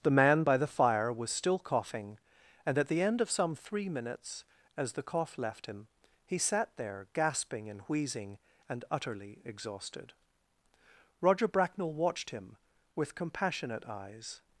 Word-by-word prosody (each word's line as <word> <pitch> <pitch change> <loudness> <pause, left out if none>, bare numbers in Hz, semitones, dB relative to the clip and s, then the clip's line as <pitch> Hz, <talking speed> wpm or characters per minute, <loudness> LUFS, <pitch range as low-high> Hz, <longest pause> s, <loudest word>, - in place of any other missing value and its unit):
The 155 - +5
man 140 +3 +9
by 140 -3 +6
the 150 +3 +1
fire 120 -3 +4
was 115 -1 -5
still 185 +10 +2
coughing, 105 - -3 0.5
and 145 - +1
at 145 - +4
the 165 +2 +2
end 220 +5 +3
of 230 - +2
some 170 -5 +2
three 210 - -5
minutes, 125 -8 -6 0.3
as - - -3
the - - -5
cough 165 -3 -3
left 110 -4 -5
him, 105 -1 -12 0.4
he 180 - -3
sat 210 +5 +3
there, 100 -2 -7
gasping 150 -9 0
and 100 -1 -12
wheezing 125 -8 -3 0.3
and 125 -2 -6
utterly 105 -9 -5
exhausted. 100 -3 -9 1.1
Roger 195 +5 +6
Bracknell 185 -4 +1
watched 170 +3 0
him, 100 -6 -11 0.4
with 150 -2 -2
compassionate 175 - -3
eyes. 105 +1 -10
140 Hz, 150 wpm, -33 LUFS, 110-175 Hz, 1.1 s, man